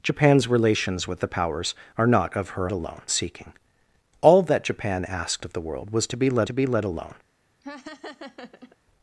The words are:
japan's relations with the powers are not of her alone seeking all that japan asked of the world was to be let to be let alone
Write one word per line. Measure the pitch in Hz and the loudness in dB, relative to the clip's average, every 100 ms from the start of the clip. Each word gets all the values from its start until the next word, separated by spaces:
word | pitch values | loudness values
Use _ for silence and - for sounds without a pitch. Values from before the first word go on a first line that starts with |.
japan's | - - 147 139 120 | -4 2 4 4 4
relations | 120 113 107 - 90 87 | 2 2 0 -2 -4 -6
with | 90 | -6
the | 101 | -6
powers | - 85 76 90 - - | -4 -4 -4 -6 -8 -12
are | - 117 | 0 4
not | 117 85 | 4 2
of | 104 92 | -6 -6
her | - 90 | -6 -4
alone | 95 76 - - | -4 -6 -12 -6
seeking | - 85 - 85 - _ _ _ _ _ _ | -4 -4 -10 -20 -20 _ _ _ _ _ _
all | 147 185 | 8 8
that | 170 139 | 6 0
japan | - - 107 92 | 0 -4 -2 -2
asked | 87 92 85 - | -2 -6 -6 -8
of | 90 | -8
the | 90 | -8
world | 80 67 101 | -8 -8 -4
was | 110 - | -4 -2
to | 123 | 0
be | 135 | 0
let | 123 | 2
to | 104 | 0
be | 123 | 0
let | 135 117 | 0 0
alone | 101 80 - - _ _ _ _ 269 285 311 302 330 277 269 - 247 - 254 _ _ _ | -2 -6 -10 -18 _ _ _ _ -16 -16 -16 -16 -16 -16 -18 -18 -20 -20 -20 _ _ _